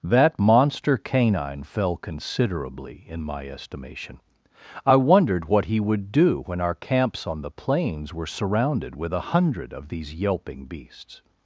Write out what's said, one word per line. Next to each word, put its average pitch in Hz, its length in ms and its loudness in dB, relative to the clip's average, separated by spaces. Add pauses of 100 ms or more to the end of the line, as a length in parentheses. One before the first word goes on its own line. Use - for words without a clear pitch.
That 123 360 4
monster 123 580 4
canine 82 640 0
fell 92 320 -2
considerably 69 1120 -6
in 82 140 -8
my 71 260 -8
estimation. 67 720 -14 (640)
I - 100 8
wondered 131 500 4
what 98 200 4
he 107 140 0
would 104 320 0
do 131 360 2
when 87 120 -4
our 87 140 0
camps 127 540 -2
on 78 140 -6
the 73 100 -8
plains 82 640 -4
were 82 120 -4
surrounded 113 680 -2
with 82 180 -4
a 90 60 0
hundred 95 540 0
of 69 160 -12
these 78 240 -8
yelping 80 520 -4
beasts. - 560 -16 (240)